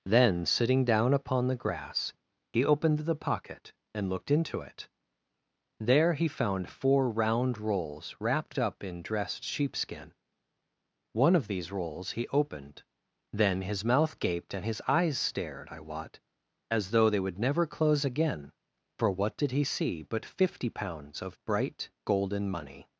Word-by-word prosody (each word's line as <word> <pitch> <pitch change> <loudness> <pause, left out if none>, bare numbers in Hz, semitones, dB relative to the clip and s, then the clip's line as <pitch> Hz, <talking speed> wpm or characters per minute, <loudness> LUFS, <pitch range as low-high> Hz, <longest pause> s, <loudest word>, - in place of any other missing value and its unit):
Then, 95 -5 +5
sitting 130 +6 +4
down 120 +2 +4
upon 130 -2 +1
the 130 - +1
grass, 125 - -3 0.4
he 120 +4 +3
opened 150 +1 +4
the 160 +2 0
pocket 150 - -5 0.2
and 100 -3 -2
looked 95 +9 -4
into 155 +1 +2
it. - - -13 0.9
There 145 +10 +5
he 165 +2 +1
found 95 - -2
four 135 -1 +3
round 115 +2 +1
rolls 90 -9 -3
wrapped - - -1
up - - -1
in 90 -3 -7
dressed 105 +1 -3
sheepskin; 140 -2 -3 1.0
one 135 +11 +5
of 150 - +2
these 90 -4 -4
rolls 90 -1 -4
he 120 - -4
opened; 75 - -2 0.5
then 100 -3 +2
his 100 +1 -3
mouth 145 +7 +2
gaped 85 -1 -2
and 95 - -4
his 110 +1 -3
eyes 165 -4 +3
stared, - - -3
I 75 - -11
wot, 80 +1 -9 0.5
as 105 -3 0
though 110 -1 +6
they 105 -2 +1
would 95 0 -4
never 145 +8 +2
close 150 -2 +2
again, 125 - -1 0.5
for 110 -3 +4
what 100 +3 -1
did 145 -2 0
he 145 +3 +1
see 80 - -2
but 110 +9 -4
fifty 180 -10 0
pounds 80 -10 -7
of - - -10
bright - - -2 0.2
golden 100 0 0
money? 75 -7 -8
110 Hz, 155 wpm, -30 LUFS, 95-140 Hz, 1.0 s, though